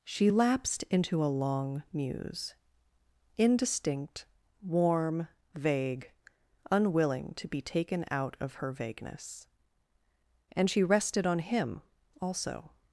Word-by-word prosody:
She 205 0 +3
lapsed 235 +5 +4
into 180 -3 +1
a 145 -2 +1
long 135 +1 -2
muse, 140 -4 -5 0.8
indistinct, 225 - +2 0.4
warm, 165 -2 +2 0.3
vague, 135 -4 -1 0.6
unwilling 165 -9 +2
to - - -7
be 145 - -5
taken 170 +3 -2
out 135 -3 -2
of 135 -1 -6
her 135 -2 -5
vagueness. 115 - -10 1.1
And 190 +1 +3
she 195 +1 +3
rested 200 0 +3
on 175 -1 +2
him 230 +8 -2 0.4
also. 185 0 -5
165 Hz, 105 wpm, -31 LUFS, 135-190 Hz, 1.1 s, lapsed